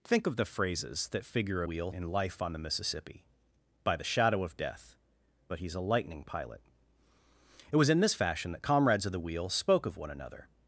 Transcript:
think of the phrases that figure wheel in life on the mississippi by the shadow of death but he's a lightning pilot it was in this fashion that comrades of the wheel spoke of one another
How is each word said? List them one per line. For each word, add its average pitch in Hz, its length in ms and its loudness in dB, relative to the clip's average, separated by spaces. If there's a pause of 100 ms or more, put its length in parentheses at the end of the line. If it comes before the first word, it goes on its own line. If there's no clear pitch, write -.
think 233 220 2
of 147 100 0
the 110 100 0
phrases 87 640 -2
that 101 160 -4
figure 98 380 0
wheel 85 300 -2
in 90 200 -6
life 95 300 -2
on 85 140 -2
the 78 40 -6
mississippi - 680 -6 (600)
by 87 140 0
the 78 60 -10
shadow 113 380 2
of 87 140 -6
death - 400 -8 (500)
but 82 140 -6
he's 85 140 -6
a 92 60 -4
lightning 92 440 -2
pilot 62 380 -8 (1080)
it 147 60 2
was 147 140 6
in 160 100 6
this 214 140 4
fashion 85 380 -2
that 80 100 -10
comrades 135 420 4
of 98 80 0
the 90 80 -2
wheel 85 300 -2
spoke - 340 4
of 90 140 -4
one 76 120 -8
another 69 380 -12 (200)